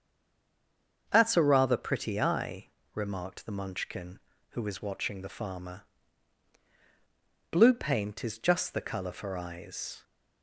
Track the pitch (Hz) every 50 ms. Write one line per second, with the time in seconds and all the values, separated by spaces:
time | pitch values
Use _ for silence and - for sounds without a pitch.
0 | _ _ _ _ _ _ _ _ _ _ _ _ _ _ _ _ _ _ _ _
1 | _ _ - 220 220 - - 175 151 143 143 131 131 123 127 - - - 139 -
2 | - 117 101 101 123 165 170 135 104 95 92 95 - _ _ _ _ _ _ 107
3 | 104 101 101 92 90 92 - - - - 104 98 98 95 92 - - _ - 101
4 | 87 90 92 - _ _ _ _ _ _ - 123 110 104 98 - - 101 98 -
5 | - - 104 95 92 95 - - 110 98 95 90 90 90 90 101 - _ _ _
6 | _ _ _ _ _ _ _ _ _ _ _ _ _ _ _ _ _ _ _ _
7 | _ _ _ _ _ _ _ _ _ _ - 170 220 254 240 247 - 147 139 110
8 | 101 104 104 - - 113 - - - - 175 - - - - 107 - - - 104
9 | 90 92 90 - - 101 95 90 90 87 85 87 90 92 - - - - - -
10 | _ _ _ _ _ _ _ _